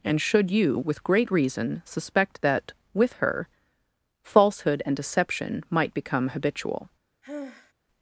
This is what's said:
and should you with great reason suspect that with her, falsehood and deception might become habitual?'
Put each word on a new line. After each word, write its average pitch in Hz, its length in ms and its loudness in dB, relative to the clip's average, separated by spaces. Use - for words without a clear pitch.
and 151 180 0
should 202 300 2
you 196 280 2
with - 260 -4
great 220 280 2
reason 143 540 -2
suspect - 560 -2
that 139 320 0
with 226 200 0
her, - 340 -2
falsehood 202 600 4
and 139 120 -2
deception - 760 -4
might 160 240 0
become 131 360 -2
habitual?' - 600 -6